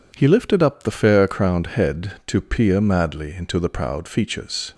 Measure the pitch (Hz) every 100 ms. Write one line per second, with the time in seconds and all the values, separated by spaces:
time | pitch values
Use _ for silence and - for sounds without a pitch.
0 | _ - 139 214 - 196 151 - - -
1 | 110 104 98 - 95 87 82 117 80 71
2 | 95 - - 101 - - 107 95 104 90
3 | 82 76 76 90 85 90 85 - 67 71
4 | - - 104 - 110 - -